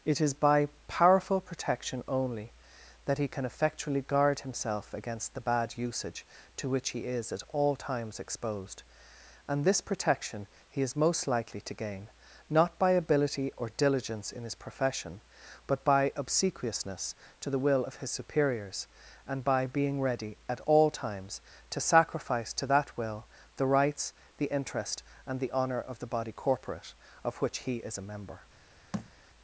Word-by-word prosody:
It 150 -2 +2
is 150 -3 +3
by 145 +1 +5 0.2
powerful 185 +2 +6
protection 165 -8 -3
only, 125 -5 -2 0.5
that 140 +1 +1
he 145 - +2
can 135 -1 -4
effectually 145 +1 0
guard 140 +1 +3
himself 115 -5 -4
against 115 -2 -6
the - - -6
bad 120 -1 0
usage 120 0 -4 0.3
to - - -3
which 130 -1 0
he 120 - -5
is 120 -2 -3
at - - -5
all 145 -1 +2
times 120 -5 -5
exposed; 105 -4 -6 0.7
and 145 0 0
this 195 +3 +6
protection 110 - -1 0.2
he 140 - -4
is 135 +1 -1
most 160 +2 +3
likely 115 -5 -1
to - - -8
gain, 105 -1 -7 0.4
not 160 +2 +4
by 185 -1 +6
ability 145 -5 +2
or 120 -2 -4
diligence 115 -4 +1
in 120 - -10
his 115 -1 -6
profession, 120 - -3 0.5
but 140 - 0
by 140 -1 +6
obsequiousness 125 - 0 0.3
to 140 - -5
the 135 -1 +1
will 135 -2 +4
of 130 - -9
his 130 - -6
superiors, 120 -10 -1 0.4
and 135 -1 -4
by 130 -1 +3
being 140 +1 0
ready, 120 -5 -2
at 125 - -4
all 155 0 +7
times, 105 -9 -7 0.3
to - - -2
sacrifice 155 -8 +4
to 140 - -1
that 140 +1 +3
will 110 -1 -5 0.3
the 135 - +1
rights, 140 +2 +3 0.2
the 145 - +1
interest, 140 -4 -3 0.2
and 130 0 -5
the 130 - -2
honour 130 -1 0
of 130 -3 -10
the 120 - -8
body 115 -1 -3
corporate, 130 +4 -2 0.3
of - - -5
which - - 0
he 125 -2 -1
is 110 -2 -6
a 100 0 -10
member. 105 -2 -12
130 Hz, 160 wpm, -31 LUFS, 115-145 Hz, 0.7 s, all